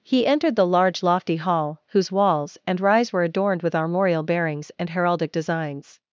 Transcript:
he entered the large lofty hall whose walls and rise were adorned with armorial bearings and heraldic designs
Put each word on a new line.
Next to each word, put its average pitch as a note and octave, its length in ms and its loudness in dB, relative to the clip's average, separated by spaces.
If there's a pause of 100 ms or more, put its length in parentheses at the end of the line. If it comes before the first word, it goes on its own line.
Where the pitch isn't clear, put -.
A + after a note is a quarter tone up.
he B3+ 240 2
entered D4 280 2
the G3 100 4
large F3+ 380 2
lofty F3 320 0
hall D#3+ 440 -2 (100)
whose G3 220 0
walls F#3 540 0
and F3+ 160 -2
rise G#3+ 320 2
were F3+ 100 2
adorned F#3 380 -2
with E3+ 140 -2
armorial E3+ 480 0
bearings E3 560 -2
and F3 100 -4
heraldic E3+ 440 -2
designs D#3 680 -6 (200)